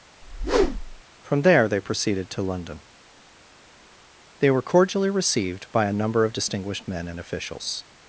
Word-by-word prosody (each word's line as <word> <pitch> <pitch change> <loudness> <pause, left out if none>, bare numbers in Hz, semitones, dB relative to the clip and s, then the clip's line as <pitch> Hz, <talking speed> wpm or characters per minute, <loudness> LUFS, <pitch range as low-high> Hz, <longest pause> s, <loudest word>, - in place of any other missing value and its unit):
From 145 0 0
there 160 -9 +7
they 100 -2 -1
proceeded 100 -3 -2
to 100 - -5
London. 90 -3 -7 1.6
They 140 -1 +6
were 130 -1 0
cordially 195 +2 +4
received 115 - -1
by 110 -3 +3
a 100 - -2
number 110 +2 +1
of 110 0 0
distinguished 100 -4 -4
men 85 -3 -7
and 85 0 -11
officials. 90 - -7
110 Hz, 135 wpm, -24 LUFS, 95-140 Hz, 1.6 s, there